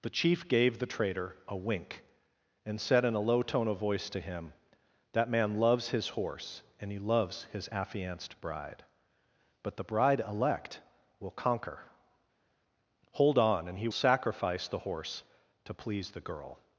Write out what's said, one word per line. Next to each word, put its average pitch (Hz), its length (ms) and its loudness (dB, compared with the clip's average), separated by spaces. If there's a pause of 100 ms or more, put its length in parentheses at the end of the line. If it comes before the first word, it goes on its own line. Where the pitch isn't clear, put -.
The 117 80 -4
chief 170 380 2
gave 120 320 4
the 123 80 -2
trader 92 480 -2 (120)
a 101 80 -6
wink, 95 480 -4 (640)
and 107 160 -6
said 123 240 6
in 117 80 2
a 107 80 2
low 117 200 4
tone 120 260 0
of 104 100 0
voice 101 320 -2
to 98 100 -6
him: 85 340 -6 (600)
"That 113 160 2
man 110 280 2
loves 117 320 4
his 113 200 0
horse - 540 -6 (160)
and 101 120 -6
he 101 60 -6
loves 101 540 0
his - 180 -8
affianced 95 720 -6
bride, 76 440 -8 (800)
but 101 120 -6
the 98 60 -8
bride 123 380 2
elect 104 600 -2 (380)
will 95 140 -8
conquer. 113 500 -2 (1300)
Hold 143 240 6
on 101 320 4
and 92 100 -8
he 113 120 -2
sacrifice 110 800 0
the 92 120 -4
horse 82 440 -8 (400)
to 101 100 -12
please 101 380 -4
the 90 80 -10
girl. 73 400 -10 (180)